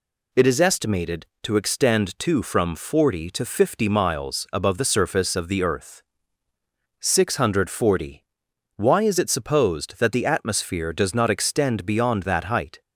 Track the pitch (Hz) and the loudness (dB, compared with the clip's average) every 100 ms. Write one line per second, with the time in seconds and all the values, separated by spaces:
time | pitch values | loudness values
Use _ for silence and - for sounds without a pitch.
0 | _ _ _ - 127 127 180 - 110 95 | _ _ _ 4 4 4 2 2 -2 -2
1 | 82 85 - _ - 107 - - 127 110 | -2 -6 -10 _ -2 0 0 2 4 4
2 | 98 - - 151 - 104 87 82 - 156 | 0 -4 0 0 2 0 0 -4 -2 2
3 | 147 87 82 - 123 - 196 - 104 104 | 2 0 -8 -8 -8 0 0 2 0 2
4 | 92 76 69 - - 95 98 95 131 110 | 2 -2 -6 -8 -6 0 0 0 0 0
5 | 90 95 90 92 85 98 90 71 - - | 2 0 0 -4 -2 -2 -2 -4 -10 -20
6 | _ _ _ _ _ _ _ _ _ _ | _ _ _ _ _ _ _ _ _ _
7 | - - - - 120 98 90 - 117 92 | -2 0 0 0 0 2 -2 0 2 2
8 | 73 69 _ _ _ _ _ - 107 180 | -2 -12 _ _ _ _ _ -2 2 4
9 | 220 180 139 - - 147 110 78 - - | 2 0 0 -4 0 2 2 0 -8 -2
10 | 117 127 113 151 110 104 - 90 80 80 | 0 0 0 -2 -2 -4 -4 -6 -4 -2
11 | 98 120 117 104 - - 139 110 90 107 | -2 0 0 0 -2 -2 -2 -2 -2 0
12 | 120 110 92 87 85 117 78 - _ | 0 -2 0 -2 -2 -4 -4 -16 _